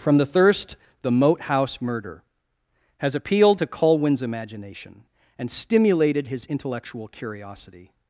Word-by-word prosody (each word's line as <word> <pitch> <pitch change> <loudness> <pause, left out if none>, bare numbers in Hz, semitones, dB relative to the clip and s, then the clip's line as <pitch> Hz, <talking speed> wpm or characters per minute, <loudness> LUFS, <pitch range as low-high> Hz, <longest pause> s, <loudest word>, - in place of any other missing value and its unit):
From 150 -1 +4
the 145 - +3
thirst 185 +7 +2 0.2
the 130 - -2
moat 145 +7 +3
house 135 -4 -2
murder 120 -3 -8 0.8
has 140 0 -2
appealed 205 +6 +3
to 160 - -2
Colwyn's 150 -5 +1
imagination 110 -4 -11 0.3
and 120 - -8
stimulated 155 - +1
his 130 -3 -9
intellectual 125 -5 -8
curiosity. 100 -5 -15
135 Hz, 125 wpm, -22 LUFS, 115-155 Hz, 0.8 s, From